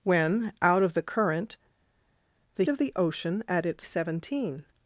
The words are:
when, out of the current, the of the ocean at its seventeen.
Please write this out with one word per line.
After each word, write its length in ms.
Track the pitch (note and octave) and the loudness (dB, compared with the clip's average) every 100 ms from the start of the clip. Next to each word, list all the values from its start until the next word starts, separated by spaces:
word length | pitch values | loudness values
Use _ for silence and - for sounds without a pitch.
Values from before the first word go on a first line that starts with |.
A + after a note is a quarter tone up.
when, 480 | F#3+ F3 D#3+ A3 A3 - | 4 2 4 0 -2 0
out 220 | F3 F#3 | 4 4
of 100 | F#3+ | 2
the 100 | E3 | 0
current, 540 | - - G3 D#3 A3 - _ _ _ _ _ _ _ _ _ - | -4 0 0 0 -4 -12 _ _ _ _ _ _ _ _ _ -2
the 80 | F#3+ | 0
of 120 | C#4 | 2
the 140 | C#4 - | -2 0
ocean 460 | E3+ - E3 G3 - | 0 0 -4 -4 -2
at 180 | F3 E3+ | -2 -2
its 180 | - | -6
seventeen. 840 | - F3 E3 E3 - C#4+ G#3+ C3+ - _ | -6 -4 -2 -4 -4 -4 -4 -6 -12 _